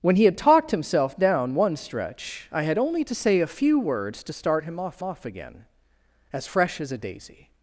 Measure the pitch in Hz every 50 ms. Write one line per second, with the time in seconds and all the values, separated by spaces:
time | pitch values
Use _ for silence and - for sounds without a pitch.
0 | - 175 185 190 226 196 180 - - 294 311 320 311 - - 165 151 - - 156
1 | 135 135 - - 185 190 185 139 123 127 131 151 208 196 160 143 - - - 117
2 | 92 85 - - - - - - - - - 160 151 156 156 214 254 320 339 339
3 | 294 - 247 - - 226 196 180 165 - - - 269 294 302 285 233 160 127 107
4 | 98 104 113 - - - 151 - - 175 156 156 156 165 165 175 185 175 - -
5 | 180 190 170 - - 120 92 92 76 123 - - 110 _ _ _ _ _ _ _
6 | _ _ _ _ _ _ - 135 - - - 190 180 175 - - 151 131 131 113
7 | 107 98 92 95 - - - _ - _ _ _